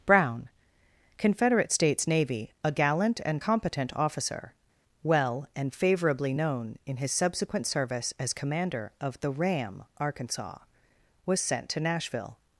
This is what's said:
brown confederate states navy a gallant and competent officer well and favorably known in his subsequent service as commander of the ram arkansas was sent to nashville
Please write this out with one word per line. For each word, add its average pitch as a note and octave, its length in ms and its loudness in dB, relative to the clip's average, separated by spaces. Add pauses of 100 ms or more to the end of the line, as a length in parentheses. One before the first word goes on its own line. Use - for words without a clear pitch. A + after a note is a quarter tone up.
brown C3+ 440 4 (680)
confederate A3 540 4
states - 360 2
navy C3+ 420 0 (140)
a D3+ 80 2
gallant D#3+ 520 2
and D#3 200 -2
competent F#3+ 560 0
officer - 580 -2 (480)
well C#3+ 440 2 (100)
and C#3 180 -2
favorably D#3 600 2
known C3 520 -2
in C3 120 -4
his C3+ 160 -4
subsequent F3+ 540 -2
service B2 520 -2
as C3 140 -2
commander D3 580 -4 (100)
of C#3 200 -4
the C#3+ 100 -2
ram C3+ 540 -2 (140)
arkansas C#3 600 -6 (680)
was F3+ 160 2
sent B2 300 -4
to D#3 100 -2
nashville C#3+ 600 -4 (180)